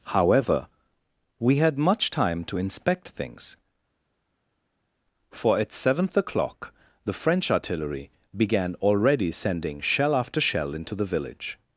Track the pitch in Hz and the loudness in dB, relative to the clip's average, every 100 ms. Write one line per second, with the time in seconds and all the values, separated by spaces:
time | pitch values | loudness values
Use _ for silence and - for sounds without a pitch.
0 | - 98 90 120 120 73 - _ _ _ | 0 2 6 4 4 0 -2 _ _ _
1 | _ _ _ _ 117 139 160 139 156 220 | _ _ _ _ 2 4 2 2 0 0
2 | - - 98 85 85 92 95 - - 180 | -2 0 0 0 -4 -4 -4 -2 0 -2
3 | - - 64 57 - - _ _ _ _ | -6 -10 -10 -8 -14 -14 _ _ _ _
4 | _ _ _ _ _ _ _ _ _ _ | _ _ _ _ _ _ _ _ _ _
5 | _ _ _ - 117 98 110 - 131 143 | _ _ _ -2 2 2 0 0 0 0
6 | 190 - - - 69 - - _ _ _ | 0 0 -2 -2 -4 -6 -18 _ _ _
7 | - - 156 180 - 90 - 85 73 69 | -8 -2 0 0 2 0 0 -4 -4 -6
8 | 69 _ _ 98 107 104 90 87 101 101 | -10 _ _ -2 2 2 0 0 2 4
9 | 117 143 90 - 107 87 80 73 - - | 2 2 0 0 -2 -2 -4 -4 -2 0
10 | 143 143 123 156 - 87 71 78 82 98 | 0 0 -2 -2 0 -2 -4 -6 -6 -4
11 | 98 87 67 - - - _ | -2 -2 -4 -10 -12 -12 _